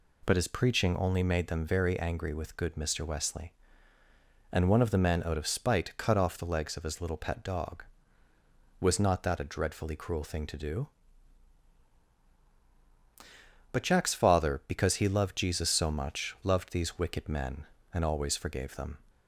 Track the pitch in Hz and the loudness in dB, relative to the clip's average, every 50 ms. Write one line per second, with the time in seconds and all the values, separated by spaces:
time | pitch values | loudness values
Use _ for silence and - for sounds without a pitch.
0 | _ _ _ _ - - 95 87 85 - - - - 127 123 - - 90 87 87 | _ _ _ _ 2 2 4 4 2 -2 -2 0 0 2 2 2 2 2 2 2
1 | 95 92 92 92 92 92 90 87 85 - 85 80 80 78 92 95 92 90 92 - | 0 2 2 2 2 2 2 0 0 -2 -4 -4 -2 0 0 2 2 2 0 0
2 | 82 85 85 82 85 76 76 78 80 - - - 87 82 78 76 78 - - - | -2 -4 -4 -4 -4 -4 -4 -6 -8 -8 -6 -4 -4 -4 -4 -4 -4 -4 -4 -4
3 | 82 78 78 76 - - - - 78 85 _ _ - _ - _ - _ _ _ | -4 -4 -4 -4 -4 -6 -6 -8 -12 -12 _ _ -20 _ -20 _ -20 _ _ _
4 | _ _ _ _ _ _ _ _ _ _ - 90 90 90 104 117 123 107 104 95 | _ _ _ _ _ _ _ _ _ _ 0 2 4 6 6 4 4 4 4 4
5 | 92 87 85 87 - 82 80 78 76 - - - _ 123 113 87 - - - - | 4 4 2 2 0 -2 -4 -2 -2 -4 -6 -2 _ 2 2 2 0 -2 -10 -6
6 | - - 107 101 92 87 - - 85 85 85 78 76 - - - 82 78 76 - | 0 2 2 4 2 0 0 -6 -6 -2 -2 -2 -2 -4 -8 -8 -6 -6 -6 -6
7 | 87 82 80 - - - - - - - 92 87 - - - - - - - _ | -6 -6 -6 -6 -4 -6 -6 -6 -6 -6 -4 -4 -4 -6 -8 -16 -18 -20 -20 _
8 | _ _ _ _ _ _ _ _ _ _ _ _ _ - _ - - 92 - - | _ _ _ _ _ _ _ _ _ _ _ _ _ -20 _ 2 2 2 4 4
9 | 104 98 90 - - 95 87 - 73 71 - 80 80 78 - - 80 78 78 - | 4 4 4 2 2 -2 -2 -2 -4 -8 -2 -2 -2 -2 -2 -6 -6 -6 -6 -8
10 | - - 90 76 73 - - 78 76 - - 71 76 73 78 107 143 - _ _ | -4 -4 -4 -4 -4 -4 -6 -6 -6 -6 -8 -6 -6 -4 -4 -4 -6 -6 _ _
11 | _ - - - - - - - - _ _ _ _ _ _ _ _ _ _ _ | _ -20 -20 -20 -20 -20 -20 -20 -20 _ _ _ _ _ _ _ _ _ _ _
12 | _ _ _ _ _ _ _ _ _ _ _ _ _ _ _ _ _ _ _ _ | _ _ _ _ _ _ _ _ _ _ _ _ _ _ _ _ _ _ _ _
13 | _ _ _ - - - - - - - - - - - - 127 - - 180 185 | _ _ _ -20 -20 -20 -20 -20 -20 -20 -20 -20 -16 -4 -4 -2 2 4 4 4
14 | - - - - - 98 87 82 78 73 69 67 - - 92 - 101 92 - - | 4 0 0 6 8 8 8 8 6 2 -2 -2 -6 -8 -2 2 2 2 4 2
15 | 104 98 95 104 101 92 - - - 90 87 - 85 - - - 85 78 76 73 | 2 2 4 2 0 0 -2 -2 -2 -2 0 0 0 0 0 2 0 0 0 -2
16 | 69 71 - - - - - - - 98 95 90 - - - 90 85 - - - | -4 -4 -6 -6 -8 -8 -10 -4 2 2 2 2 2 -2 -4 -2 -2 -2 -2 -2
17 | 87 80 - - - - 78 73 67 65 67 69 76 - - _ _ _ - 87 | -4 -2 -2 -6 -4 -2 -4 -2 -2 -4 -6 -8 -12 -16 -18 _ _ _ -2 0
18 | 82 78 78 73 71 71 - - - 80 - 65 67 67 - - 69 73 73 - | 0 0 0 0 -2 -2 -4 -4 -4 -6 -6 -6 -6 -6 -8 -8 -8 -8 -10 -14
19 | - - _ _ _ | -18 -20 _ _ _